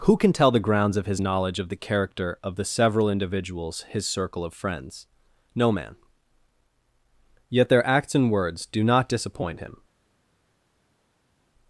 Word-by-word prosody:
Who 205 Hz, +3 st, +7 dB
can 205 Hz, -4 st, +4 dB
tell 145 Hz, -4 st, +6 dB
the 120 Hz, -2 st, +3 dB
grounds 105 Hz, -1 st, +1 dB
of 100 Hz, -, -1 dB
his 100 Hz, -1 st, -3 dB
knowledge 95 Hz, -1 st, -1 dB
of 95 Hz, -3 st, -5 dB
the 100 Hz, -, -6 dB
character 95 Hz, -2 st, -3 dB
of 95 Hz, -3 st, -7 dB
the 100 Hz, -, -4 dB
several 110 Hz, 0 st, +2 dB
individuals 90 Hz, -4 st, -5 dB
his -, -, -4 dB
circle 90 Hz, -2 st, -4 dB
of 85 Hz, -, -9 dB
friends? 85 Hz, -10 st, -8 dB, 0.5 s
No 120 Hz, -2 st, +4 dB
man. 90 Hz, -7 st, -7 dB, 1.5 s
Yet 125 Hz, 0 st, +3 dB
their 125 Hz, -2 st, +6 dB
acts 135 Hz, +4 st, +2 dB
and 130 Hz, -5 st, +4 dB
words 85 Hz, -5 st, -1 dB
do 110 Hz, 0 st, -2 dB
not 125 Hz, +2 st, +4 dB
disappoint 120 Hz, -2 st, -4 dB
him. -, -, -15 dB
100 Hz, 155 wpm, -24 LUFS, 95-120 Hz, 1.5 s, Who